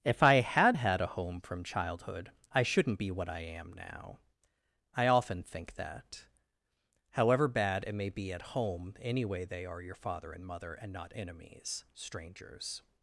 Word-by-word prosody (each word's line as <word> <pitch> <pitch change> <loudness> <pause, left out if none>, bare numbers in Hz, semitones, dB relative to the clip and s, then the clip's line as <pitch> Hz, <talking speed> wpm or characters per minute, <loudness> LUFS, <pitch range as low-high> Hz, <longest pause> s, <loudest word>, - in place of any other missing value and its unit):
If 120 +6 +2
I 140 -1 +12
had 240 - +6
had 95 - +2
a 85 - +1
home 90 0 -6
from 90 -1 -9
childhood, 90 -1 -5 0.2
I 130 - +6
shouldn't 120 - +3
be 100 -3 -3
what 90 -1 -5
I 85 -2 -6
am 80 0 -11
now. - - -14 0.8
I 125 0 +4
often 125 -8 +4
think - - -12
that. - - -11 0.8
However 130 +6 +5
bad 100 -5 +1
it 105 - -6
may 100 -1 -3
be 95 -1 -7
at 90 - -10
home, 95 -6 -3
anyway 115 -7 -2
they 90 0 -8
are 90 -1 -9
your 90 +1 -12
father 85 -5 -7
and 90 +3 -14
mother, 90 +1 -9
and 105 -5 -12
not 85 -3 -11
enemies, 85 -6 -8
strangers. 85 +3 -10
95 Hz, 170 wpm, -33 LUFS, 90-115 Hz, 0.8 s, I